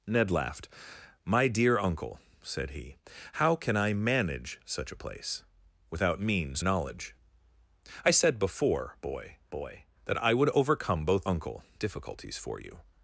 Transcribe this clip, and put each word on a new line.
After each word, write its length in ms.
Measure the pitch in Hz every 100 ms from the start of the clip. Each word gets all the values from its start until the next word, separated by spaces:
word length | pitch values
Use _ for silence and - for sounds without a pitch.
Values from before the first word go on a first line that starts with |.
| -
Ned 240 | 117 104
laughed. 360 | 82 64 - - - - - - _
"My 220 | - 117 135
dear 320 | 110 120 113
uncle," 400 | 98 80 58 52 - _
said 300 | - - 67
he, 240 | 69 58 - - - -
"how 220 | - 156
can 220 | 165 - 104
I 160 | 104
manage 640 | 101 110 131 90 65 62 -
such 260 | - - 67
a 40 |
place, 480 | - - - - - _ _ _ _ _
without 300 | 80 92 85
means 440 | 107 98 73 67
knowledge?" 540 | 92 95 67 - - - _ _ _ _ _ _ - -
"I 60 | -
said 300 | 170 165 117
before, 580 | 95 - 135 76 60 -
boy 380 | 71 67 50 - _
boy, 360 | 73 67 - - _ -
that 120 | -
I 160 | 117
would 160 | 120 143
overcome 540 | 147 135 147 - 85 78
both 200 | 95
uncle 400 | 95 85 69 53 - -
difficulties 600 | 104 - - - - -
for 220 | 62 50
you." 200 | 50 50 - _